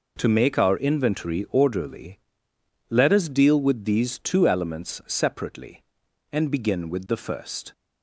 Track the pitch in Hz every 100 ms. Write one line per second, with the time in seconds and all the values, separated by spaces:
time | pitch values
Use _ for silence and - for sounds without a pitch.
0 | _ - 120 110 131 - 95 98 139 151
1 | 127 98 85 85 101 127 139 104 71 65
2 | 76 95 _ _ _ _ _ _ _ 117
3 | 143 202 165 135 143 147 139 123 104 107
4 | 123 - - 190 151 92 85 80 87 -
5 | - - 143 - - - 62 - _ _
6 | _ _ _ 147 151 135 107 92 85 90
7 | 92 117 - 73 - - - _ _ _